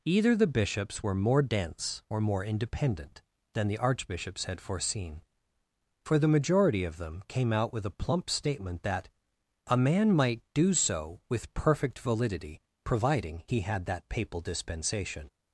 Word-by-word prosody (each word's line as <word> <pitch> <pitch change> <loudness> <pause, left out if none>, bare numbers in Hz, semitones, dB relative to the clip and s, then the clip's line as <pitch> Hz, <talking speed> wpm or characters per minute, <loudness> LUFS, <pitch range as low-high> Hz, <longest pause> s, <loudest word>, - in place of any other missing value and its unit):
Either 215 +8 +5
the 220 0 +5
bishops 105 -4 -1
were 95 -3 -1
more 120 +9 +4
dense 105 - -2
or 110 0 -2
more 100 -2 0
independent 110 - -3 0.3
than 105 -2 0
the 105 +2 -1
archbishops 115 -9 -2
had - - -7
foreseen 85 -6 -3 0.8
for 155 - +4
the 155 +1 +4
majority 155 - +5
of 80 0 -8
them 85 +2 -10
came 125 -4 0
out 115 +3 +1
with 110 -2 -5
a 95 - -7
plump 175 +1 -1
statement 95 - -2
that - - -3 0.6
a 125 - +4
man 180 +10 +5
might 120 -5 +3
do 180 +6 +5
so 80 - +2
with 110 -9 -4
perfect 150 -6 +1
validity, 110 -10 -2 0.2
providing 85 +1 0
he 120 -3 -1
had 95 -2 -3
that 90 -4 -6
papal 100 -7 -4
dispensation. 85 -1 -4
110 Hz, 155 wpm, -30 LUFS, 90-140 Hz, 0.8 s, Either